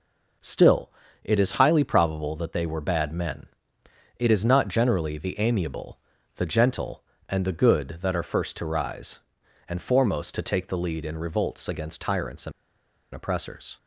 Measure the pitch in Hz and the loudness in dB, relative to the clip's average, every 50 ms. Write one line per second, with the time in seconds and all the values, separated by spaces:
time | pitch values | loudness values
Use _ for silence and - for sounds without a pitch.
0 | _ _ _ _ _ _ _ _ - - - - 180 139 87 - - _ _ _ | _ _ _ _ _ _ _ _ -4 -4 4 6 8 8 8 6 0 _ _ _
1 | - - _ _ _ - 110 98 98 92 - - 131 147 170 156 143 - - 98 | -20 -20 _ _ _ 0 2 2 2 0 4 4 4 4 6 2 2 4 4 4
2 | 85 82 78 78 76 76 78 76 85 82 - 90 85 80 78 80 73 92 87 80 | 4 4 0 -4 -4 -4 -4 -4 -6 -4 -2 -2 -2 -2 -4 -4 -2 0 0 0
3 | 78 73 76 87 87 78 - - - - _ _ _ _ _ _ _ _ _ _ | 0 -2 -2 -4 -4 -4 -4 -8 -14 -20 _ _ _ _ _ _ _ _ _ _
4 | _ _ _ _ 123 113 110 98 101 117 131 139 - 104 - 113 120 127 104 87 | _ _ _ _ 2 4 4 4 4 4 4 4 2 2 0 2 2 2 2 0
5 | 80 76 76 76 - 95 - - 104 117 123 101 85 73 67 - - - - _ | 0 -2 -4 -4 -4 -6 -2 -2 -2 0 0 0 -2 -2 -4 -8 -10 -10 -14 _
6 | _ _ _ _ _ _ _ - 95 85 - 113 117 131 - - 67 58 53 - | _ _ _ _ _ _ _ -4 -4 0 4 4 4 4 2 -2 -6 -6 -8 -12
7 | _ _ _ _ _ - 98 95 92 95 87 - 127 123 92 76 69 67 80 82 | _ _ _ _ _ -4 -2 0 0 0 0 4 4 4 4 4 0 -6 -8 -4
8 | 92 95 87 87 82 - - 98 82 - - - 87 78 80 78 73 - - - | -4 -2 -2 -2 -4 0 -2 -2 -2 -2 -6 -6 -4 -2 -2 -2 -2 -4 -8 -10
9 | - - - - _ _ _ _ _ _ _ _ _ - 92 90 - - 123 135 | -10 -10 -10 -12 _ _ _ _ _ _ _ _ _ -8 -8 -6 0 2 2 4
10 | 131 107 87 73 85 - - - 85 - 107 95 - - 95 87 87 87 80 80 | 4 2 0 -2 -4 -4 -6 -6 -2 -2 -2 -2 -2 -2 -4 -2 -2 -2 -2 -4
11 | 76 78 80 80 82 85 80 107 98 78 - - - - 87 85 78 80 - - | -4 -6 -6 -6 -6 -4 -2 -2 -2 -2 -4 -6 -6 -6 -4 -6 -6 -6 -6 -6
12 | - - 98 95 76 62 67 - - 78 - _ _ _ _ _ _ _ _ _ | -2 -2 -2 -2 -2 -6 -8 -8 -10 -10 -10 _ _ _ _ _ _ _ _ _
13 | _ _ - 76 - - 90 87 - - - - - - - _ _ | _ _ -14 -10 -4 -2 -2 -2 -2 -8 -10 -12 -12 -12 -12 _ _